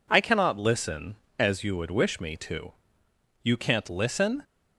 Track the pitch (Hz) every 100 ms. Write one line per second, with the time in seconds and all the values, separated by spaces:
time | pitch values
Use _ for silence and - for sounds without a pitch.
0 | _ 208 - 220 175 101 107 117 - 76
1 | 80 104 _ - 104 98 104 90 82 95
2 | 196 - 85 78 - 80 - _ _ _
3 | _ _ _ _ 117 120 - 113 - 90
4 | 113 - 202 277 - _ _